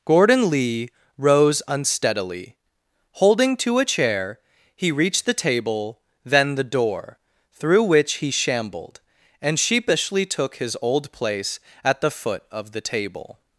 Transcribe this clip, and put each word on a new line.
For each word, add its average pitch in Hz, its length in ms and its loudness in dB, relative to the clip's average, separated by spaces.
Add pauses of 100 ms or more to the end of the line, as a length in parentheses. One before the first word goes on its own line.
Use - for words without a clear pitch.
Gordon 202 460 4
Lee 120 400 -2 (260)
rose 143 520 4
unsteadily. 101 880 -4 (600)
Holding 226 420 4
to 240 200 -2
a 269 80 2
chair, 107 540 -2 (360)
he 175 180 -2
reached 160 340 0
the 240 80 0
table, 110 680 -4 (240)
then 139 320 2
the 135 80 -2
door, 113 540 -2 (360)
through 185 300 2
which 156 300 4
he 147 160 -6
shambled, 110 720 -6 (400)
and 151 180 -2
sheepishly 202 640 0
took 151 320 -6
his 113 240 -6
old 127 320 -2
place 104 480 -4 (240)
at 135 160 0
the 156 100 0
foot - 400 -6
of 107 220 -12
the 110 100 -8
table. 98 580 -8 (180)